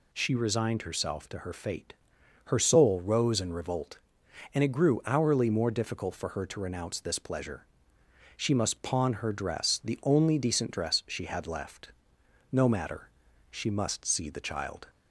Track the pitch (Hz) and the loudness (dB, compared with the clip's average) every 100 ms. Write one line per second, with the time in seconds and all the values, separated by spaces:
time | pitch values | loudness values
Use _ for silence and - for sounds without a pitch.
0 | _ - - 123 113 113 113 110 85 80 | _ -6 0 2 2 2 0 0 -4 -4
1 | 78 76 - 92 90 - 110 87 - - | -4 -6 -8 -12 -10 -8 -6 -6 -10 -20
2 | _ _ _ _ - 123 - 165 131 92 | _ _ _ _ -2 0 6 8 8 4
3 | 90 113 120 107 92 85 82 87 - - | 0 2 2 0 -2 -6 -4 -4 -6 -16
4 | _ _ _ - - 143 143 127 175 113 | _ _ _ -20 -4 0 2 4 4 4
5 | - 139 151 143 120 107 117 113 110 - | 0 2 4 4 4 2 2 0 -4 -4
6 | 95 - 98 101 95 - 92 90 85 - | -6 -6 -6 -6 -6 -6 -6 -6 -8 -8
7 | 85 - - 80 78 67 _ _ _ _ | -6 -6 -6 -8 -8 -12 _ _ _ _
8 | _ _ - - - 131 110 - - 131 | _ _ -20 -6 0 2 2 -2 -2 0
9 | 127 107 113 101 95 80 - - - 120 | 0 0 -4 -4 -4 -2 -2 -2 -4 -4
10 | 139 147 160 156 123 - 110 - 80 - | 4 4 6 2 0 0 -2 -4 -2 -2
11 | - - 87 90 82 78 71 - - - | -4 -10 -6 -6 -6 -8 -8 -14 -20 -20
12 | _ _ _ _ _ 131 127 104 76 80 | _ _ _ _ _ 4 4 4 -2 -8
13 | - _ _ _ _ - 113 101 98 - | -14 _ _ _ _ -6 -4 -2 -4 -4
14 | - - 76 - - 73 69 71 - _ | -4 -4 -4 -8 -8 -6 -6 -10 -20 _
15 | _ | _